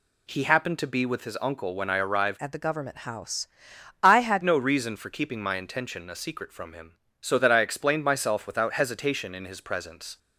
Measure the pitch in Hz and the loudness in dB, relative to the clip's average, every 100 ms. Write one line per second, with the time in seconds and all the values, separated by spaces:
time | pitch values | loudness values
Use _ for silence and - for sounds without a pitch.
0 | _ _ - 143 135 160 175 165 143 127 | _ _ -8 -4 4 4 4 -4 -2 -2
1 | 127 120 117 101 127 139 92 95 98 95 | -2 -2 -6 -4 -4 -2 -4 -4 -2 0
2 | 98 101 101 101 143 151 160 156 131 - | 2 2 0 -2 -8 -6 -6 -6 -8 -10
3 | - 113 87 - - _ - - - _ | -10 -10 -8 -8 -8 _ -20 -20 -20 _
4 | 190 220 233 196 180 156 127 143 117 104 | 8 8 6 2 4 4 4 0 0 -8
5 | 101 - 151 113 98 95 92 131 123 - | -10 -6 -6 -4 -2 -2 -4 -6 -6 -10
6 | 87 87 - 156 - - 85 82 82 _ | -10 -10 -10 -10 -12 -12 -14 -14 -18 _
7 | _ _ - 131 123 117 107 - 143 156 | _ _ 0 4 8 6 4 2 2 2
8 | 143 135 120 107 - 113 113 - 131 113 | 2 2 0 -2 -2 -2 0 0 -2 0
9 | 143 139 101 92 95 92 - 92 85 85 | -2 -2 -6 -10 -10 -12 -6 -6 -6 -14
10 | - - _ | -16 -16 _